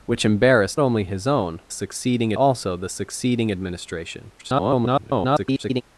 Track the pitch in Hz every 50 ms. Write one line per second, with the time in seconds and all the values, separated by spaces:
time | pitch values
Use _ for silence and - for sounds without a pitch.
0 | _ - 117 - - 110 107 98 123 131 131 113 98 98 - - 143 131 117 110
1 | 101 87 101 95 95 131 147 131 98 85 82 85 - _ - - 104 - - -
2 | - 127 123 117 117 110 104 104 135 139 127 113 - 98 90 87 95 90 - -
3 | 101 - - - - 123 123 117 113 107 98 90 95 90 90 87 - - - 82
4 | 85 - - - - - _ _ - - 127 143 - 120 139 127 113 120 127 143
5 | - - 139 110 92 131 143 156 196 - 135 - - 107 127 127 - _ _